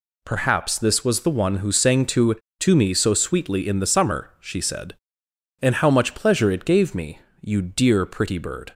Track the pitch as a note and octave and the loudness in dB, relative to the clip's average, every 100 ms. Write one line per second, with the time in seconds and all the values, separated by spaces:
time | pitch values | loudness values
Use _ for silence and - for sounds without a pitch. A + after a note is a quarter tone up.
0 | _ _ - A2 - F#2+ - - A2 - | _ _ -8 -4 0 0 -2 -2 0 0
1 | B2+ A#2 F3 C3+ F#2+ G2 G2+ G2 B2+ B2+ | -2 -2 -2 0 -2 -2 0 2 2 2
2 | B2+ B2+ A#2 A2 _ _ - E3+ G2 F2+ | 0 2 0 0 _ _ 2 4 4 2
3 | A2+ G2+ - F3+ - G2 G2 G2 F#2+ F#3+ | 0 0 0 -2 -2 -4 -2 -2 0 0
4 | D#3+ D2 - _ - F2+ - - F2+ - | 0 -4 -8 _ -10 -6 -6 -8 -12 -18
5 | _ _ _ _ _ _ C3 B2 D#3 C3 | _ _ _ _ _ _ -2 2 2 4
6 | A#2 - A3 G3+ G#2+ F#2 - F#3+ F#3 F2+ | 0 -2 0 2 2 0 2 2 2 -4
7 | D#2 - _ _ - G#2 F2+ - B2+ G#2 | -10 -14 _ _ -4 -4 -2 0 4 4
8 | F2+ - G#2 F2+ C#2+ C2+ - | 0 -4 -4 -4 -8 -12 -14